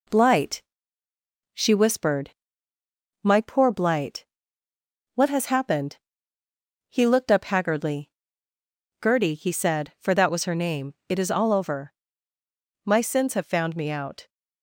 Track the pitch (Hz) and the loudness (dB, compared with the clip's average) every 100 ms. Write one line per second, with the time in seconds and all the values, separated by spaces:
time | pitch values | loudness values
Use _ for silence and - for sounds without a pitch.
0 | _ 214 247 190 - - _ _ _ _ | _ 2 4 2 0 -10 _ _ _ _
1 | _ _ _ _ _ - - 208 220 - | _ _ _ _ _ -4 2 4 2 2
2 | 160 143 139 _ _ _ _ _ _ _ | -2 -2 -6 _ _ _ _ _ _ _
3 | _ _ 202 208 - - 262 208 175 156 | _ _ 2 2 2 0 2 2 0 0
4 | 143 - _ _ _ _ _ _ _ _ | -4 -10 _ _ _ _ _ _ _ _
5 | _ - 277 277 - 262 262 151 143 - | _ -2 0 0 0 -2 0 -2 -4 -10
6 | _ _ _ _ _ _ _ _ _ - | _ _ _ _ _ _ _ _ _ 0
7 | 240 254 247 202 - 190 175 156 156 147 | 2 2 2 0 2 -2 -2 -4 -4 -6
8 | 147 _ _ _ _ _ _ _ _ _ | -10 _ _ _ _ _ _ _ _ _
9 | 220 254 180 151 180 - 175 156 147 _ | 0 2 0 -2 -4 -2 -2 -2 -6 _
10 | - 185 180 170 - 170 175 151 139 _ | 0 2 2 0 -4 -2 -4 -6 -8 _
11 | _ 185 180 175 220 196 180 143 143 _ | _ -4 -2 0 0 0 -2 -8 -10 _
12 | _ _ _ _ _ _ _ _ - 214 | _ _ _ _ _ _ _ _ 0 0
13 | 233 262 262 202 - 175 165 165 151 147 | 2 -2 -2 -4 -2 -2 -2 -4 -6 -6
14 | 139 - - _ _ _ | -8 -14 -20 _ _ _